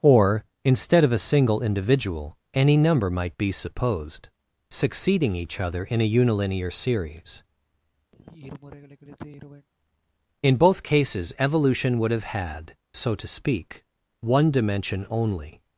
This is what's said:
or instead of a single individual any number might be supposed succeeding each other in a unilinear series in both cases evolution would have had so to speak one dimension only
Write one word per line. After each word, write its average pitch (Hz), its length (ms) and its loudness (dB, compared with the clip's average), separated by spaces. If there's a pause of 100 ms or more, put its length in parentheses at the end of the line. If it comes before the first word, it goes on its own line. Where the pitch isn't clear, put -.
or 110 440 6 (200)
instead 147 380 4
of 131 80 2
a 113 80 2
single 117 420 2
individual 98 760 -2 (160)
any 143 220 4
number 151 340 2
might 87 280 -4
be 101 160 -2
supposed - 760 -6 (400)
succeeding 151 680 0
each 85 240 -8
other 87 240 -4
in 113 160 -2
a 110 80 0
unilinear 101 640 0
series 92 720 -6 (3000)
in 135 140 4
both 175 280 4
cases 127 560 0
evolution 135 580 0
would 110 140 0
have 113 120 -4
had 80 520 -10 (160)
so 110 240 -4
to 95 120 -10
speak - 560 -6 (360)
one 139 320 2
dimension 101 580 -2
only 104 540 -6 (140)